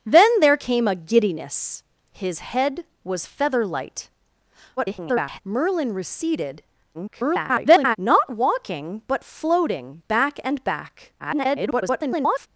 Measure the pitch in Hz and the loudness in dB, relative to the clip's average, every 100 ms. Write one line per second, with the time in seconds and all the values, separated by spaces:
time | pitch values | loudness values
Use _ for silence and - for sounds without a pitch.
0 | - 302 440 466 294 285 - 240 226 185 | 8 8 8 6 6 4 0 0 0 -2
1 | 160 233 208 156 139 - - - _ _ | 4 4 4 -2 -8 -10 -10 -12 _ _
2 | _ - 185 170 - 247 277 277 - _ | _ -8 -8 -8 -4 0 0 -2 -14 _
3 | 185 180 - - 285 247 208 147 151 - | -6 -6 -6 -4 0 0 -2 -4 -8 -12
4 | - _ _ _ _ _ - - 233 208 | -16 _ _ _ _ _ -10 -4 -4 -4
5 | 165 240 139 - 190 226 339 359 262 190 | -2 -2 -2 -8 -6 -2 0 -2 -2 -4
6 | 180 - 320 311 143 147 _ _ _ 160 | -8 -6 -4 -2 -4 -8 _ _ _ -14
7 | 196 - 262 330 156 247 247 330 262 214 | -12 -4 -2 -2 0 0 6 6 6 -2
8 | 196 494 640 214 262 494 - 156 151 214 | 2 2 2 -2 0 -2 -4 -8 -6 -10
9 | - 269 - - 311 339 311 160 123 160 | -4 -6 -6 -8 0 0 0 -4 -10 -18
10 | _ 220 285 - 262 277 - 151 151 - | _ 0 0 -2 -6 -4 -4 -6 -8 -20
11 | - _ 143 294 262 277 190 - 190 254 | -20 _ -6 -2 0 0 -2 -2 -2 -2
12 | 285 320 277 539 - | -2 0 0 -2 -4